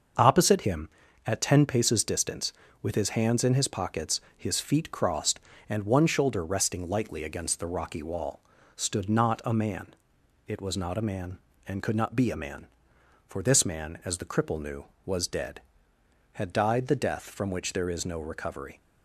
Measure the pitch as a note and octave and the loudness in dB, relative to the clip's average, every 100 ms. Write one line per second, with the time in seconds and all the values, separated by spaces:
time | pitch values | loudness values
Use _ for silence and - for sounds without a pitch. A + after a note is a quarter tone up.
0 | _ - A#2+ F3+ - F#2+ G#2 D#2+ D#2 _ | _ 6 8 8 4 4 2 -4 -6 _
1 | _ _ - A2+ - C#3+ C#3+ A#2+ A#2 A2 | _ _ -4 -2 6 6 6 4 4 2
2 | - F2 - - - - - _ G2 A2 | 2 -2 -2 -4 -8 -8 -20 _ -2 0
3 | G2+ A#2 A2+ A#2 B2+ C3 C3+ - F2+ - | 0 0 2 2 2 2 0 -2 -4 -6
4 | D2+ - - _ F#2+ - - D3 E3 - | -4 -6 -6 _ -4 -4 0 0 0 -2
5 | F#2+ D2+ - - - - - G#2+ G2+ C3 | 0 2 -2 -4 -10 -20 -6 -4 2 4
6 | D#3+ - C#3 G#2 E2 F#2+ - F2+ F2 G2+ | 6 4 2 0 -2 0 0 -2 -2 -2
7 | - D#2+ D#2 D#2+ E2 - E2+ F2 D#2+ E2+ | -2 -8 -8 -6 -4 -4 -2 -4 -6 -8
8 | D#2 E2+ D2 - _ _ _ - - A2 | -6 -6 -6 -8 _ _ _ -6 -2 -2
9 | F#2 A2 A#2 A2+ B2+ A2+ A2 F2 - - | 2 4 4 2 0 0 -2 -6 -12 -20
10 | _ _ _ _ - G#2+ F#2+ F#2 F2 G2 | _ _ _ _ -10 -6 -4 -4 -2 -2
11 | A2 F#2+ F2+ F#2 _ _ - G2 - A2 | -2 -4 -8 -12 _ _ -8 -4 -2 0
12 | A2 A#2 A#2 D#2+ D2 C#2+ - _ _ _ | 0 2 0 0 -6 -10 -16 _ _ _
13 | _ _ _ - F2+ C3+ - D#2+ D#2 E2 | _ _ _ -2 4 4 4 -4 -8 -8
14 | F#2+ F2 - - - D#2+ D2 C#2 - _ | -8 -6 -2 -2 0 -4 -4 -8 -12 _
15 | - F#2 - F2 C2 - _ _ _ _ | -6 -4 -2 -4 -6 -10 _ _ _ _
16 | _ _ _ - G2 A2 G#2+ A#2+ B2+ B2+ | _ _ _ -8 -2 0 2 2 0 0
17 | G2 D2+ - - G2 F#2 - F#2+ F2+ E2+ | 0 -2 -10 -6 -4 -4 -4 -2 -2 -4
18 | F#2 E2 D#2 D#2 E2 C#2 C#2 - _ _ | -4 -6 -8 -6 -8 -8 -14 -16 _ _